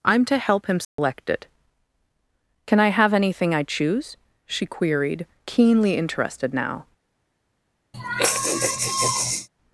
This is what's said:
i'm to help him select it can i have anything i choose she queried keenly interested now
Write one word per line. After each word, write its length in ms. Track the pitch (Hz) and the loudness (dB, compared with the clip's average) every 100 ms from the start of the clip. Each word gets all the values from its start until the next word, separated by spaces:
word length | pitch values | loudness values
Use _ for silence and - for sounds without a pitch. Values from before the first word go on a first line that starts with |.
i'm 220 | - 226 | 4 2
to 140 | 247 277 | 2 0
help 280 | - 202 - | 2 0 0
him 120 | 180 | -2
select 500 | - - 143 - - | -4 -2 -2 -2 -4
it 160 | - - _ _ _ _ _ _ _ _ _ _ _ | -4 -6 _ _ _ _ _ _ _ _ _ _ _
can 140 | - 208 | 2 4
i 80 | 214 | 4
have 260 | 190 214 | 4 2
anything 400 | 202 196 - 175 | 2 0 0 -2
i 80 | 160 | 0
choose 560 | 143 - 151 226 - - _ _ _ | -2 -2 -2 -2 -6 -18 _ _ _
she 180 | - | -8
queried 600 | - - 165 147 143 160 170 _ | -8 -4 -2 0 -2 -4 -10 _
keenly 500 | - - 233 226 208 | -2 4 6 6 4
interested 600 | 170 165 - 123 - 127 | 0 -2 -2 -4 -4 -4
now 320 | 131 127 131 - _ _ _ _ _ _ _ _ _ _ - 988 - - 1077 1077 1077 1047 1047 1077 1077 1077 1047 - - - _ _ | -2 -4 -6 -14 _ _ _ _ _ _ _ _ _ _ -16 -8 -2 0 0 -2 -2 -4 -4 -4 -2 -2 -2 -4 -6 -10 _ _